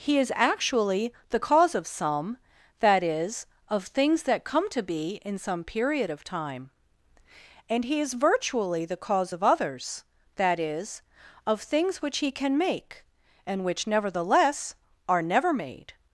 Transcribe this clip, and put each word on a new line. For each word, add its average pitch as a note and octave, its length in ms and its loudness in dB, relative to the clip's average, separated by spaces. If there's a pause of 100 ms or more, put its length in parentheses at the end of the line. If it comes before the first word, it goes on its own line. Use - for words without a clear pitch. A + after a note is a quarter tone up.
He D4 140 2
is A#3+ 180 2
actually A3+ 760 0 (160)
the A#3 100 0
cause D#4+ 380 4
of F3 100 -2
some, D#3 540 -4 (400)
that G3 240 6
is, E3+ 440 -2 (220)
of G3+ 180 -2
things D4+ 360 2
that A3+ 220 0
come F4 240 0
to C#4+ 120 -2
be F3 440 -4
in G3+ 140 -6
some F3+ 260 -6
period A#3+ 480 -2
of D3 120 -8
time; C#3 460 -8 (960)
and A#3 160 0
He D4 160 -2
is C#4+ 140 -2
virtually A#3+ 720 0
the F3 100 -6
cause F#3 380 -2
of E3+ 100 -6
others, F#3 600 0 (320)
that F3+ 240 2
is, D#3+ 420 -6 (460)
of G#3+ 140 0
things F4 400 0
which C#4+ 160 -4
He D4 120 0
can C4+ 280 -2
make, - 480 -2 (400)
and F#3+ 180 -4
which F3+ 240 -2
nevertheless G#3+ 880 2 (320)
are F3+ 140 4
never A#3 320 2
made. D3 400 -8 (200)